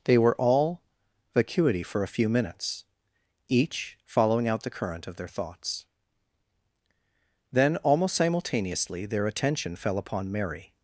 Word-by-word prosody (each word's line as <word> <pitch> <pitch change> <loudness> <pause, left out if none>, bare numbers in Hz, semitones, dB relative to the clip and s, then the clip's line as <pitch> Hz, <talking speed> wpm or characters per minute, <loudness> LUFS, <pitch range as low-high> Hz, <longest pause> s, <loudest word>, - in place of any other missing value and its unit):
They 125 -2 +7
were 115 0 +6
all 140 +8 +3 0.5
vacuity 120 - +2
for 100 -2 -2
a - - -7
few 115 -2 +2
minutes; 120 0 -2 0.6
each 130 +5 +1
following 115 0 +3
out 110 +3 -1
the 125 - -4
current 85 -7 -7
of 90 - -11
their 90 - -8
thoughts. 90 - -6 1.7
Then, 140 +5 +5
almost 160 +6 +3
simultaneously, 115 - 0
their 105 0 -1
attention 110 - -1
fell 100 +1 -3
upon 95 -1 -5
Mary. 100 -7 -5
115 Hz, 135 wpm, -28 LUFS, 100-135 Hz, 1.7 s, They